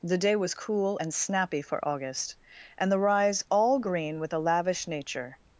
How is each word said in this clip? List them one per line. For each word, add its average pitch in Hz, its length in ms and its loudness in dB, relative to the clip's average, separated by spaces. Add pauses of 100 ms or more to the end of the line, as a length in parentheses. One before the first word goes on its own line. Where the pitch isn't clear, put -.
The 175 140 2
day 202 180 4
was 190 200 0
cool 202 420 -2
and 160 180 -4
snappy 185 480 -2
for 143 220 -4
August, 135 540 -6 (420)
and 190 140 2
the 196 80 4
Rise 202 500 4
all 233 300 4
green 160 400 -2
with 156 140 -4
a 160 60 0
lavish 170 480 0
nature. 139 500 -6 (220)